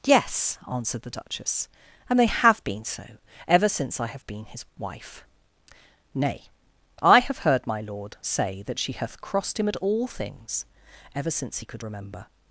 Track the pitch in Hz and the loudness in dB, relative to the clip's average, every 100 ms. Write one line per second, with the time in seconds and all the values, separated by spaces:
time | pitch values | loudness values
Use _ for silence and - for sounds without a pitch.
0 | - 262 - - - - - 123 117 117 | 8 6 6 -4 -4 -6 -6 -4 -4 -6
1 | 123 - - - - - - - - - | -8 -10 -8 -6 -4 -4 -6 -12 -20 -20
2 | - 247 233 - 233 220 - 98 110 - | 2 4 6 8 6 6 -2 -6 -8 -10
3 | 104 110 _ - - 175 202 - 135 - | -12 -20 _ -16 4 6 6 0 -2 -2
4 | 117 - - 104 110 - - - 98 - | -4 -6 -10 -10 -10 -14 -14 -8 -8 -8
5 | - - - _ _ _ - - - _ | -14 -18 -20 _ _ _ -20 -20 -20 _
6 | _ 135 139 - - _ _ _ _ - | _ -2 -2 -2 -14 _ _ _ _ 0
7 | 165 233 240 262 160 131 - 107 107 104 | 8 8 6 0 2 2 0 -6 -6 -8
8 | 101 - - - 101 95 101 117 - 127 | -10 -10 -6 -2 -2 -4 -6 -4 -4 -4
9 | 117 - - 196 - - 208 - 196 220 | -8 -8 -4 -2 -2 -2 -2 0 0 0
10 | 247 - 104 95 113 - - _ - - | -2 -6 -8 -8 -8 -8 -8 _ -20 -20
11 | - 139 151 - 127 - - 117 110 104 | -10 -4 -4 -4 -6 -8 -10 -10 -8 -8
12 | 98 95 104 _ _ | -10 -12 -16 _ _